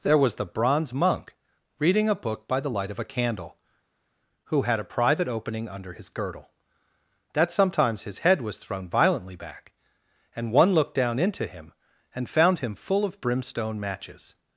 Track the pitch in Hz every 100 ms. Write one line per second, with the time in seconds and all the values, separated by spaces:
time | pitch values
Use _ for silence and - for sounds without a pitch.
0 | 147 151 131 - 101 - 120 147 160 131
1 | 180 98 - _ _ _ _ _ 156 196
2 | 214 208 117 107 - 131 143 107 98 104
3 | 110 - 120 104 85 _ _ _ _ _
4 | _ _ _ _ _ 151 113 110 101 -
5 | 123 160 151 113 - 110 113 98 92 90
6 | - - 98 78 - _ _ _ _ _
7 | _ _ _ 147 175 - 190 170 127 110
8 | - 98 175 185 110 - - 95 92 110
9 | 165 143 92 92 82 - _ _ _ _
10 | _ _ _ - 117 117 190 175 143 -
11 | 123 117 190 - 107 87 80 _ _ _
12 | _ 127 123 - 170 180 117 101 - 196
13 | 202 - 123 127 123 - 110 107 101 92
14 | - - - - _